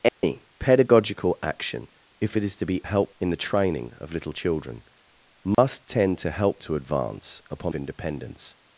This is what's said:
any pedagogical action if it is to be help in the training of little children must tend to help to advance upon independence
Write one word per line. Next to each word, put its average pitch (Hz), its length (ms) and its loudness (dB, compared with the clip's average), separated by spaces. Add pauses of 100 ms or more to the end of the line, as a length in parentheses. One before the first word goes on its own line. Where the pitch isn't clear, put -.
any - 440 0 (100)
pedagogical 117 840 4
action - 440 -6 (320)
if - 160 -2
it 104 80 2
is 101 120 -4
to - 100 -4
be 90 220 -2
help 101 380 0
in 92 80 0
the 85 80 0
training 80 640 0
of 78 120 -12
little 78 200 -6
children 60 500 -4 (640)
must 113 420 2
tend 98 320 2
to 82 120 -2
help 101 300 0
to - 160 -4
advance 65 760 -6
upon 80 240 -6
independence 69 840 -8 (220)